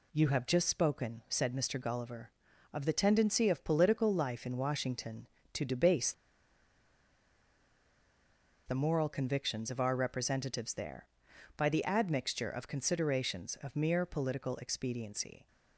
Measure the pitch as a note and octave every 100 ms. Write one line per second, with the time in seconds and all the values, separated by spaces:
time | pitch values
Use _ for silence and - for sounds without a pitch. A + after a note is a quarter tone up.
0 | _ D3+ D3+ C3+ B2 F3 - - D#3+ C#3+
1 | A#2 A2+ - - B2+ B2+ B2+ C3+ A#2+ B2
2 | A#2+ A#2 A#2 _ _ _ _ - C#3+ D3+
3 | G3+ G#3+ G#3+ - A3 E3 - D#3 F#3 A3
4 | A3 F#3 C3+ A#2+ B2 B2 C3+ D3 C3 B2
5 | A2+ A2+ A#2 _ _ - B2+ B2 E3+ D3+
6 | - - _ _ _ _ _ _ _ _
7 | _ _ _ _ _ _ _ _ _ _
8 | _ _ _ _ _ _ - C3 D3+ E3
9 | D3+ - C3 C#3 - A2 A2 B2+ B2+ B2+
10 | B2+ B2+ A#2+ C3+ A#2 - A2 - E2 C2
11 | - _ _ - - - D3+ D#3 - G#3
12 | G3 C#3+ - - A2+ B2+ - C#3+ E3 E3+
13 | D3+ C3 B2+ F2+ G#2+ - C#3+ D3+ D#3 F3
14 | F3+ D#3 C3 B2+ C3 B2 B2+ - C3 A#2+
15 | A2 G#2 - - - _ _